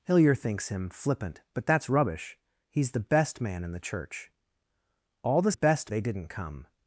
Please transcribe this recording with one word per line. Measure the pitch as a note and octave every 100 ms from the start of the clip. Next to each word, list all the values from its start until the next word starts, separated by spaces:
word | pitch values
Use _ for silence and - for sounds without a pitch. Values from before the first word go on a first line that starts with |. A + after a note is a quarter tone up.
Hillier | - F3+ D3+
thinks | C3+ A#2+ G2+ -
him | G2 F#2
flippant; | - C#3+ B2+ F#2+ - _
but | - -
that's | D#3 -
rubbish. | C3+ A#2+ D#2+ - - _ _ _
He's | D3 C3
the | B2
best | G2+ D3+ D3+ -
man | A2+ F2+
in | F2
the | F2
Church." | - G2 D2+ - - _ _ _ _ _ _ _ _ _
All | A#2+ D3
the | G3+
best, | - D3+ D#3 -
they | A2
didn't | A2 G2 E2
come. | - E2 C#2+ C2+ _